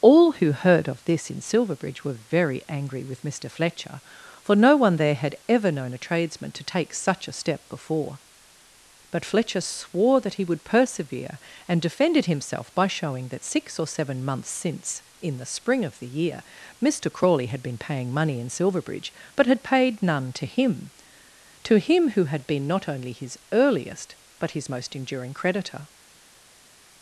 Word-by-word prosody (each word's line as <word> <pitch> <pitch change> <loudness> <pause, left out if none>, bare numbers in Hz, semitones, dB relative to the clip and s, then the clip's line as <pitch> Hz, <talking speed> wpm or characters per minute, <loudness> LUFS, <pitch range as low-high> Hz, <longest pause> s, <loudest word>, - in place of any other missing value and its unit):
All 320 +9 +11
who 175 - +2
heard 175 +5 +5
of - - -7
this 165 -3 0
in - - -9
Silverbridge 170 - -1
were 140 -4 -5
very 140 +4 0
angry 140 -4 -6
with 130 -1 -11
Mister 145 -2 -7
Fletcher, 165 -3 -4 0.4
for 205 - +4
no 250 +8 +9
one 220 - +5
there 150 -2 +3
had 145 -1 -3
ever 225 -5 +4
known 130 -4 -5
a 125 - -11
tradesman 165 - -3
to - - -10
take - - -3
such - - -1
a - - -9
step - - -4
before; 155 -3 -5 0.9
but 170 - -3
Fletcher 215 -2 +1
swore 230 +10 +2
that 200 -6 -5
he 195 - -2
would 170 -4 -3
persevere, 200 - 0 0.3
and 175 -2 +1
defended 285 - +3
himself 155 -7 -4
by 185 +1 +4
showing 140 -9 -4
that 130 0 -11
six 305 - -3
or 165 - 0
seven 140 -4 -5
months 135 -1 -4
since, - - -5 0.2
in 155 -7 -4
the 130 - -12
spring 240 - 0
of - - -10
the 125 - -12
year, 155 +4 -3 0.4
Mister 290 +4 +1
Crawley 170 -8 +3
had 135 +1 -7
been 125 -1 -7
paying 125 -1 -5
money 150 -2 0
in 120 +1 -8
Silverbridge, 180 +5 -2 0.2
but 280 - +6
had 265 +1 +4
paid 255 -4 +3
none 145 -9 0
to - - -6
him, 255 0 0 0.7
to 225 - +6
him 320 - +5
who 210 -6 +3
had 150 -4 -5
been 145 -3 -1
not 185 +4 -1
only 130 -4 -6
his 125 +2 -11
earliest, 255 +7 +2 0.2
but 165 - -3
his 150 -2 -7
most 125 +2 -7
enduring 130 0 -8
creditor. 180 -4 -3
165 Hz, 180 wpm, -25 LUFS, 135-205 Hz, 0.9 s, All